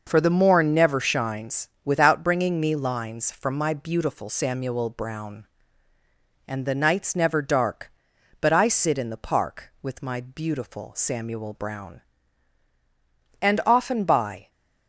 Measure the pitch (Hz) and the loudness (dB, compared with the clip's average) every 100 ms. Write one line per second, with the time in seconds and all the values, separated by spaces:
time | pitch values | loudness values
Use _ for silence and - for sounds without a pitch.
0 | - 160 165 180 190 175 156 156 165 139 | 2 2 4 4 6 6 4 4 4 4
1 | - 139 113 107 113 - - _ 139 143 | -2 -2 -2 -6 -8 -8 -8 _ -2 4
2 | 151 151 165 175 180 170 156 151 131 123 | 6 6 0 0 0 0 0 -2 -2 -4
3 | 110 113 - - 135 139 151 151 160 170 | -6 -6 -8 -6 -4 -2 -2 -4 -2 -2
4 | 156 - 107 - 135 127 127 120 117 113 | -2 -6 -8 -4 -2 -2 -4 -2 -4 -4
5 | 113 110 107 104 104 _ _ _ _ _ | -8 -6 -10 -14 -20 _ _ _ _ _
6 | _ _ _ _ - 135 131 135 151 190 | _ _ _ _ -8 -6 -2 0 2 0
7 | - 180 165 156 143 139 113 - - _ | -2 0 0 0 0 0 0 -4 -20 _
8 | _ _ _ _ 151 160 226 - 170 135 | _ _ _ _ 2 4 4 2 0 -2
9 | 117 113 - 139 87 - - _ 135 - | -4 -8 -2 0 0 -8 -20 _ -10 -8
10 | 131 123 123 127 160 139 113 107 113 - | -8 -8 -8 -8 -4 -4 -6 -12 -10 -6
11 | - 120 113 113 107 104 104 104 95 - | -4 -4 -4 -6 -8 -8 -8 -8 -12 -18
12 | _ _ _ _ _ _ _ _ _ _ | _ _ _ _ _ _ _ _ _ _
13 | _ _ _ _ 202 208 - 240 - 240 | _ _ _ _ 0 2 4 2 2 -2
14 | 185 139 104 98 - _ _ _ | 2 2 2 -8 -18 _ _ _